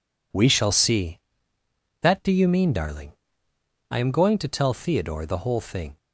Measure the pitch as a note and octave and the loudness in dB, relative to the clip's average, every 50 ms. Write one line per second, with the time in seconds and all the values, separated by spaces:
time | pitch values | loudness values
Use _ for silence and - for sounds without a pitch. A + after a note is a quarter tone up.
0 | _ _ _ _ _ _ - F#2+ A2 C3+ - - A2 G#2 G2 - - - A#2 G#2 | _ _ _ _ _ _ 0 2 4 4 4 4 2 2 2 2 2 2 2 0
1 | F2+ E2 E2 _ _ _ _ _ _ _ _ _ _ _ _ _ _ _ _ _ | -2 -4 -8 _ _ _ _ _ _ _ _ _ _ _ _ _ _ _ _ _
2 | - D#3+ G3 - _ G3 F#3+ F#3 F#3 F3+ F3 F#3 F#3+ F3 A#2 E2+ D#2 D#2 D2+ D2+ | 2 2 2 2 _ 0 2 4 2 2 2 2 2 0 0 -2 -4 -6 -8 -10
3 | D2 D2+ - _ _ _ _ _ _ _ _ _ _ _ _ _ _ _ B2 A#2+ | -14 -16 -18 _ _ _ _ _ _ _ _ _ _ _ _ _ _ _ -4 -2
4 | A#2+ C3 C3 D#3 F3+ G#3 A3 G3 - C3+ - - C#3 C3 A#2+ - - F3 E3 A2 | -2 0 2 2 2 2 2 0 -2 -6 -2 -2 -2 -2 -2 -4 -4 -2 -2 -2
5 | D#2+ - D#2 D#2 D#2 D#2 F2+ G2 - B2 B2 A2+ - - - F#2+ E2 D2 C#2+ _ | -2 -4 -6 -6 -4 -4 -4 -4 -2 -2 -4 -4 -4 -6 -8 -8 -8 -8 -12 _
6 | _ _ | _ _